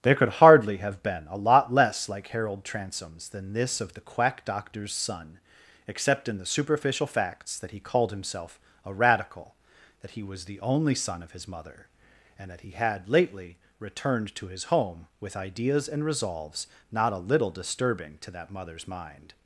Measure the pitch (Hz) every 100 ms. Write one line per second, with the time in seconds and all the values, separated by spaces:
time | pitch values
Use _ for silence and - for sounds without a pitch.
0 | 123 139 117 - 160 156 107 98 104 101
1 | 107 87 78 101 104 131 127 131 120 -
2 | - 101 - 113 110 98 - 107 95 -
3 | 85 82 - 101 95 110 123 - 101 -
4 | - - 123 - - 101 - 107 104 -
5 | - 90 80 85 _ - - _ - 101
6 | - 139 - 101 92 - 147 151 139 -
7 | 143 117 92 - - - 90 101 - 123
8 | 113 101 98 95 85 - _ _ - 98
9 | 120 110 104 92 - _ _ _ - _
10 | - - 98 95 90 98 110 139 156 127
11 | - 87 82 90 - 85 78 - - _
12 | _ _ _ - 95 87 95 87 117 101
13 | 90 151 180 98 90 85 _ _ 104 -
14 | 139 123 104 - 95 92 - 170 104 82
15 | 82 _ 98 101 95 92 123 143 139 151
16 | 151 143 101 82 76 - - - _ 110
17 | 113 95 92 151 98 - - - 127 98
18 | 78 78 - 87 82 98 87 82 - 90
19 | 80 73 78 -